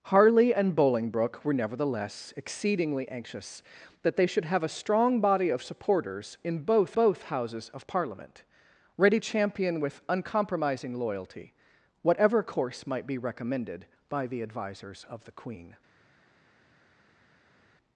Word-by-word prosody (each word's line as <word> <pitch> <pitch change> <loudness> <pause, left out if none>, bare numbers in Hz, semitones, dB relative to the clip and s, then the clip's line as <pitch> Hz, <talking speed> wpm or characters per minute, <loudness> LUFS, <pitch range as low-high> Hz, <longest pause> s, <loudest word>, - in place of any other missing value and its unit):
Harley 225 +4 +8
and 195 -4 +1
Bolingbroke 115 -6 +1
were 150 - +1
nevertheless 120 -3 -3
exceedingly 165 -10 -2
anxious 120 -3 -11 0.4
that 165 - 0
they 185 - +6
should 180 -1 -1
have 180 +1 0
a 160 - -1
strong 230 - +2
body 195 -3 +4
of 125 - -1
supporters 105 - -3
in 165 -2 -4
both 210 +2 +3
both 225 -4 +3
Houses 115 -5 -6
of - - -15
Parliament, - - -5 0.5
ready 205 +4 +6
champion 205 -6 -1
with 140 -1 -5
uncompromising 175 - -1
loyalty 100 -6 -7 0.5
whatever 210 +6 +4
course 130 -10 -5
might 130 -5 -5
be 135 0 -4
recommended 120 -5 -6 0.2
by 140 -2 -3
the 125 -1 -6
advisers 100 -3 -10
of 115 -2 -14
the - - -20
Queen. 90 -9 -15
145 Hz, 125 wpm, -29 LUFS, 120-195 Hz, 0.5 s, Harley